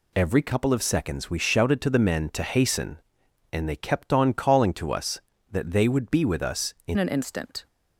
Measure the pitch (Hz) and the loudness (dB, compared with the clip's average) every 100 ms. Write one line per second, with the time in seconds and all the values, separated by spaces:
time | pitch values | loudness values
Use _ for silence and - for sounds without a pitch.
0 | _ 95 82 123 - 127 139 123 - 85 | _ 0 2 2 0 -2 0 0 0 -2
1 | - 69 - 85 - 117 123 143 139 127 | -2 -8 -6 -4 0 2 2 2 2 2
2 | 104 82 76 - 85 127 131 - 52 - | 4 2 -2 -6 -2 0 2 0 -6 -12
3 | _ _ _ _ _ 82 80 73 - 143 | _ _ _ _ _ -6 -4 -6 -4 -4
4 | _ 135 135 - - 135 107 - 78 50 | _ 2 2 0 2 4 4 0 -4 -4
5 | - - _ _ _ 98 82 101 113 135 | -6 -10 _ _ _ -6 -2 2 2 2
6 | 117 156 139 80 65 - - - - 202 | 0 0 2 0 -2 -6 -8 -10 -4 -2
7 | 180 139 - - - - _ _ _ | 0 -2 -4 -10 -10 -14 _ _ _